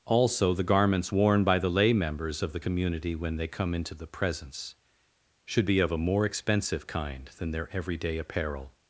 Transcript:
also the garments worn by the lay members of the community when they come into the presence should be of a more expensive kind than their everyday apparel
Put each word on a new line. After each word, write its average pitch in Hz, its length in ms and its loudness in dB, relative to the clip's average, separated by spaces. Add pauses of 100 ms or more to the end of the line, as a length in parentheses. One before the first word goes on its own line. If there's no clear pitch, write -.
also 113 500 4
the 92 80 -2
garments 98 500 4
worn 101 320 4
by 92 140 4
the 90 120 0
lay 101 220 4
members 80 500 -2
of 80 120 -4
the 85 60 -6
community 87 580 -2
when 82 220 -4
they 80 100 -4
come 90 260 -4
into 82 220 -6
the 80 120 -14
presence - 680 -6 (680)
should 98 240 0
be 95 140 4
of 85 120 2
a 82 60 0
more 95 280 0
expensive 101 600 -2
kind 71 520 -8
than 82 140 -4
their 80 220 -6
everyday 85 440 -4
apparel 76 540 -6 (180)